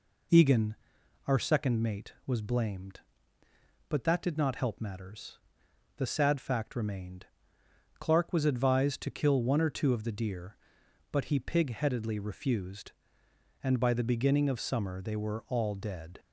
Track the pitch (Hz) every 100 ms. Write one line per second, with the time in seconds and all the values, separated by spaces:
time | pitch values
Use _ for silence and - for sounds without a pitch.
0 | _ _ _ 170 139 120 107 110 _ _
1 | _ _ - 135 - 151 135 113 113 101
2 | - - - 120 107 120 113 95 95 -
3 | _ _ _ _ _ _ _ _ _ 143
4 | - 170 180 156 139 123 123 - 107 92
5 | 92 107 - - _ _ _ _ _ -
6 | 131 - 143 143 - 120 110 - 107 98
7 | 92 92 - _ _ _ _ _ _ _
8 | - 160 170 170 147 123 131 131 139 -
9 | 127 - 147 135 117 147 160 - 139 120
10 | 110 107 113 90 87 - _ _ _ _
11 | _ 143 - 143 - 170 147 113 147 123
12 | 110 107 104 - 135 113 92 101 - _
13 | _ _ _ _ _ _ 135 127 120 120
14 | 117 120 139 143 143 123 - 120 98 92
15 | 95 107 107 110 - 123 107 98 104 90
16 | 80 85 _